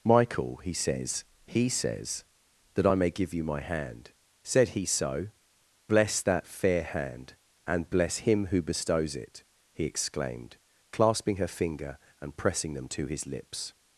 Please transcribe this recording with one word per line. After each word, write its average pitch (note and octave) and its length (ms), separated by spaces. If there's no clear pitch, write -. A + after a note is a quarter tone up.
"Michael, A2 540
he F2 160
says C2 520
he A#2+ 240
says - 540
that G2 140
I F#2+ 100
may F2+ 160
give F2+ 220
you E2 100
my D2+ 180
hand" C#2 520
"Said B2+ 260
he G2 160
so! D#2 440
Bless G#2+ 340
that F2+ 240
fair F2 360
hand, C2 520
and E2+ 240
bless F2+ 280
him G#2 280
who F2+ 160
bestows D#2+ 520
it!" - 280
he E2 120
exclaimed, A#1+ 720
clasping A2 440
her F#2 100
finger D2 520
and D2 160
pressing E2 380
them C2 140
to D2+ 180
his D2 200
lips. - 460